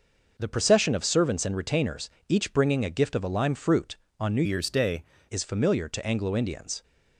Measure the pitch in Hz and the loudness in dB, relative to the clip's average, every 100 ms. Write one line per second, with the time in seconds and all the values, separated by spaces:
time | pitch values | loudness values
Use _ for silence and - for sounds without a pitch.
0 | _ _ _ _ - 120 - 214 175 98 | _ _ _ _ -6 -2 6 6 6 0
1 | - 160 165 95 98 95 87 160 117 71 | 2 2 2 0 -2 -4 -2 -2 -2 -6
2 | - _ _ 208 - 139 139 139 98 82 | -14 _ _ -2 0 2 2 2 -2 0
3 | 139 113 92 98 139 139 - 156 - - | 0 0 -2 0 0 0 2 2 0 -16
4 | _ _ 107 110 151 92 85 131 110 82 | _ _ -2 0 0 0 0 0 0 -2
5 | - _ _ 104 - 101 170 147 80 - | -8 _ _ -10 -4 0 0 0 -4 -6
6 | 107 113 98 104 107 71 - - _ _ | -4 -2 0 -2 -2 -6 -10 -12 _ _
7 | _ | _